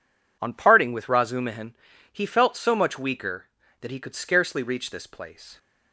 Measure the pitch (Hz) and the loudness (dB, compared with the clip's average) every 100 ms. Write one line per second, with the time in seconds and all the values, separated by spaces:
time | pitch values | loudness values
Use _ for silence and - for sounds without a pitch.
0 | _ _ _ _ 113 117 - 220 127 117 | _ _ _ _ -10 2 6 6 6 -6
1 | - 123 113 127 123 110 113 _ _ _ | 0 2 2 -2 -6 -8 -14 _ _ _
2 | _ - 202 226 247 - - 220 165 - | _ -8 -2 2 2 2 -2 0 0 -2
3 | 135 127 98 92 _ _ _ _ 117 131 | -6 -4 -6 -8 _ _ _ _ -12 -10
4 | - - - 180 175 147 120 127 - 90 | -12 -14 0 2 2 -4 -4 -6 -6 -12
5 | - - 85 85 - - _ _ _ | -14 -16 -16 -16 -20 -20 _ _ _